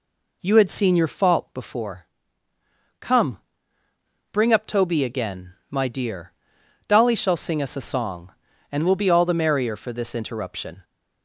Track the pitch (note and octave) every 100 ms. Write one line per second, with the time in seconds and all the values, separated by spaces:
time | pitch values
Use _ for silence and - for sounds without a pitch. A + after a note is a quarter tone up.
0 | _ _ _ _ F3+ A3 F#3+ - F#3+ F3
1 | D#3+ - F#3 E3 - - - B2+ G#2+ F2+
2 | _ _ _ _ _ _ _ _ _ _
3 | - B3 D#3 G#2+ _ _ _ _ _ _
4 | _ _ _ G3+ A#3 A3 - G#3 F3+ E3
5 | B2+ C3 A2 F#2 F#2 - _ C#3 C3 C3
6 | A#2+ F#2 E2 _ _ _ _ _ - G#3
7 | B3 A#3 - E3+ - D#3 C#3 C#3 - C3
8 | A2 F2 F2 _ _ _ _ C#3+ E3+ F#3
9 | G3+ F3 F3 E3+ D#3+ C#3+ A#2+ G#2+ - A#2
10 | A#2 A#2 G#2+ A2+ F#2 - E2 F2 _ _
11 | _ _